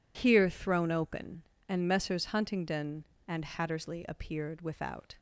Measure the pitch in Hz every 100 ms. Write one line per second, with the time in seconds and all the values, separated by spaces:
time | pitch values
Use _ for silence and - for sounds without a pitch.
0 | _ - 254 220 185 - - 175 170 165
1 | 160 - - 170 - _ - 185 175 190
2 | - 180 - 214 208 196 165 151 147 156
3 | - _ - 165 156 - 165 160 156 170
4 | - - - 156 151 160 165 151 135 -
5 | - -